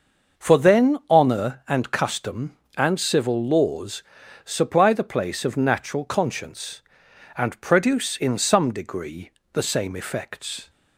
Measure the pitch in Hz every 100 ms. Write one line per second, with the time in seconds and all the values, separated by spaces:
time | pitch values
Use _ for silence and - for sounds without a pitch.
0 | _ _ _ _ - 156 170 214 254 294
1 | _ 165 139 110 110 131 - 139 - -
2 | 139 - 104 98 147 _ _ - 147 185
3 | - 156 123 117 117 156 87 73 101 -
4 | _ - - - - - 160 165 202 226
5 | - 123 90 - 131 135 135 113 - 143
6 | 147 - 165 - - - - - _ _
7 | _ _ - - 120 - - 180 233 269
8 | - - 139 117 - 202 139 101 78 92
9 | 76 80 92 _ _ - - 127 95 95
10 | - 127 - - - - - _ _